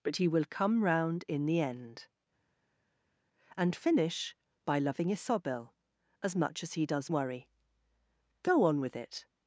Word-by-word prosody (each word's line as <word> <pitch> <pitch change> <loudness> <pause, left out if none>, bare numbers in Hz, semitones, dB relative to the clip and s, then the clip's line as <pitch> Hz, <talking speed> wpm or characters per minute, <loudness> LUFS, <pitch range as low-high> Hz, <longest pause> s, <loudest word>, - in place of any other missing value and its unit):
But 145 - -1
he 180 - +3
will 165 -2 +3
come 215 +3 +2
round 165 -1 +2
in 145 -2 -1
the 165 +2 +3
end, 125 -6 -5 1.5
and 180 -1 +1
finish 295 - +1 0.3
by 145 -3 +2
loving 145 +6 0
Isobel 165 - -2 0.5
as 200 -2 -2
much 165 -1 0
as 170 - -7
he 160 -2 0
does 145 -1 -3
worry. 130 -4 -2 0.9
Go 360 -3 +5
on 155 -4 +4
with 130 -2 -4
it." 120 - -10
160 Hz, 145 wpm, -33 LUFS, 140-180 Hz, 1.5 s, Go